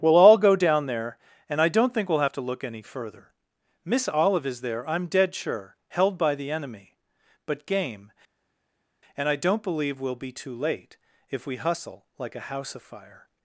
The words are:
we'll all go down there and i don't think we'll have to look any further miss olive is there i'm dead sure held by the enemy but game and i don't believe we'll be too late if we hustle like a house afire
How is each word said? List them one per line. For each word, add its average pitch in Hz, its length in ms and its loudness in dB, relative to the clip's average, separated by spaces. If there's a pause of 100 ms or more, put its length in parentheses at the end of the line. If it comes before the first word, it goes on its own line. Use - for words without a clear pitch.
we'll 160 160 6
all 202 220 10
go 196 160 6
down 156 320 2
there 117 320 -6 (280)
and 151 140 0
i 165 80 4
don't 233 240 2
think 202 160 -4
we'll 151 160 2
have 139 100 0
to 139 80 -8
look 127 220 -6
any 113 200 -10
further 110 500 -12 (520)
miss 247 220 -2
olive 160 400 0
is 123 140 -6
there 123 260 -6
i'm 170 200 -4
dead 185 280 0
sure 107 420 -8 (120)
held 185 280 0
by 151 200 -2
the 143 160 -8
enemy 127 440 -12 (500)
but 147 200 -6
game 120 460 -6 (1040)
and 147 140 -4
i 147 60 0
don't 185 280 -2
believe 147 380 -4
we'll 127 140 -4
be 131 160 -10
too 127 220 -12
late 120 440 -6 (320)
if 127 160 -8
we 131 100 -6
hustle 110 480 -8 (140)
like 120 180 -10
a 120 160 -12
house 139 240 -10
afire 101 540 -20 (160)